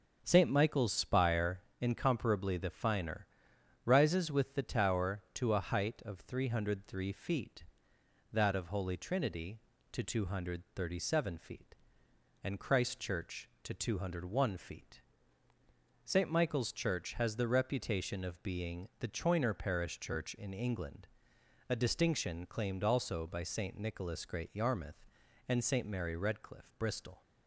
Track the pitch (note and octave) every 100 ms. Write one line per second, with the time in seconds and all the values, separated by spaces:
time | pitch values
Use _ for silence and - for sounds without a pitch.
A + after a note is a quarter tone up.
0 | _ _ - F3 C3+ C#3+ D3+ C#3+ A#2 -
1 | - G2 F2 E2+ E2+ F#2 - _ B2 A#2+
2 | C3+ A#2+ A#2 G2+ G2 F2+ F2 - A2+ G#2
3 | E2 - - _ _ _ _ _ - C3
4 | D3+ F3+ D#3+ C#3 C3+ - - A#2+ G2 F#2
5 | F2+ G2+ _ - A#2+ G#2 - A2 G#2 -
6 | A2 G2 - B2+ C3 A#2 G#2 G2+ - F#2+
7 | F#2+ - - D#3+ - - - _ _ _
8 | _ _ _ G#2+ G#2 F#2+ F2 G2+ F#2 F2+
9 | - F#3 F3 F2 E2+ A2 _ _ _ -
10 | A2 A2+ F#2 F#2+ F2 F2 - - E2+ F2
11 | - D#3 A2+ E2+ - - - - - _
12 | _ _ _ _ G2+ G2 - C3 A#2+ -
13 | - F2+ E2+ - - _ - F2 - G2
14 | F#2 E2+ F2+ A2+ B2+ F#2 - - - -
15 | _ _ _ _ _ _ _ _ _ _
16 | - F#3+ F#3+ E3 E3+ C#3+ A#2 - A2+ F2+
17 | - - A#2 G#2+ A#2+ B2+ B2+ C3+ - G2+
18 | - F#2+ F#2 E2+ F#2+ F2+ F2 F2 F#2+ _
19 | A2 - E3+ E3+ B2 G2+ G#2 F2+ E2+ -
20 | - - - - G#2 F#2+ B2 G#2+ D2 -
21 | - _ _ _ _ _ _ A#2+ A#2+ -
22 | E3 D3 F#2+ E2 F2+ - G2+ F#2+ G#2 B2
23 | - F2 E2 F2 E2+ - G2 E2+ G#2+ -
24 | F2+ D#2+ - F2 E2 G#2 A#2 A2 D2+ -
25 | - _ _ - - B2 - B2+ G#2 F#2+
26 | E2+ E2 G2+ G2+ - A2+ - _ A2+ -
27 | - F#2+ _ _